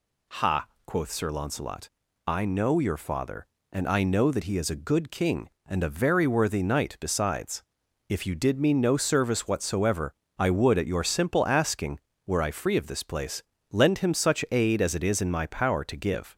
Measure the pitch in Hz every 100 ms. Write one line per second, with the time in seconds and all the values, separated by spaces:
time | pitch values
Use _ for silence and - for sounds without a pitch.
0 | _ _ _ - 104 73 - _ - 87
1 | 76 - 82 76 73 - 65 50 - _
2 | _ _ - 85 104 95 113 165 120 76
3 | - 69 64 52 - _ _ 95 82 101
4 | 95 95 139 123 90 95 80 76 76 151
5 | 156 - 170 87 53 _ - 95 82 73
6 | 131 180 151 117 107 101 92 139 90 -
7 | 78 - 101 69 - - _ _ _ _
8 | _ 98 95 82 131 135 151 143 120 143
9 | - 147 120 113 - 98 - 101 107 90
10 | 71 _ _ - 92 90 127 95 82 90
11 | - - 175 165 - 143 156 - 76 -
12 | _ _ - 90 76 - 190 196 65 67
13 | - 78 67 - _ _ _ 104 151 190
14 | 185 160 165 151 - 123 113 110 90 85
15 | 92 104 90 85 80 - 127 85 - 76
16 | 101 67 -